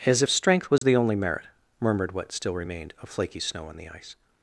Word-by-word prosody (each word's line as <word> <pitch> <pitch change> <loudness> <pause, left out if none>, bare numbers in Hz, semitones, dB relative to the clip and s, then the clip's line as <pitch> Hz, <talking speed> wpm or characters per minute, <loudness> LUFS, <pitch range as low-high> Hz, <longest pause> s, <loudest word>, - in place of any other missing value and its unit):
"As 130 0 +5
if 140 - +3
strength 185 -2 +4
was 140 -2 +4
the 130 -1 +6
only 115 -4 +3
merit!" 95 -4 -3 0.3
murmured 100 -5 0
what 95 - -7
still - - -4
remained 85 -2 -9
of - - -15
flaky - - -5
snow 80 - -5
on 80 - -16
the 85 +1 -15
ice. 80 - -16
100 Hz, 230 wpm, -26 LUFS, 85-130 Hz, 0.3 s, the